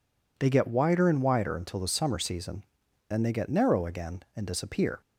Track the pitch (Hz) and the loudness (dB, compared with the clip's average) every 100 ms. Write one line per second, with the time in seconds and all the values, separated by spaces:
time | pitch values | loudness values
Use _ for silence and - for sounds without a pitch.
0 | _ _ _ _ 139 131 117 117 151 175 | _ _ _ _ 2 4 2 2 2 4
1 | 180 147 131 127 92 82 90 101 92 - | 4 4 2 2 0 -4 -4 -4 -2 -2
2 | 147 87 - 90 87 101 - _ _ _ | -2 -2 -4 -6 -8 -10 -14 _ _ _
3 | _ 110 117 113 - 165 262 117 85 87 | _ -2 0 0 0 2 4 2 0 -6
4 | 82 92 - - 95 90 - - 151 - | -8 -10 -12 -10 -6 -6 -6 -2 -2 -2
5 | _ | _